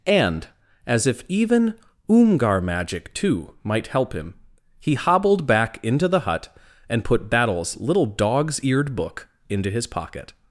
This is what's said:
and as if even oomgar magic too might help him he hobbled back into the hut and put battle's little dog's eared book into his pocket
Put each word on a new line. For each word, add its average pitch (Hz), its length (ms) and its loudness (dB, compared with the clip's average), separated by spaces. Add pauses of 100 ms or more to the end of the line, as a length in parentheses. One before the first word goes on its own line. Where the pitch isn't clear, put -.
and 104 420 0 (400)
as 120 180 0
if - 220 0
even 220 480 2 (340)
oomgar 156 540 4
magic 87 500 -6
too 113 500 -2
might 110 240 -2
help 131 260 -2
him 78 220 -10 (440)
he - 160 0
hobbled 190 500 2
back 113 380 0
into 139 240 0
the 180 140 2
hut - 340 -6 (340)
and 117 160 -2
put 107 240 0
battle's 110 480 0
little 156 300 0
dog's 127 540 -2
eared 135 340 -2
book - 320 -8 (200)
into 98 220 -2
his 117 160 -4
pocket - 480 -10 (160)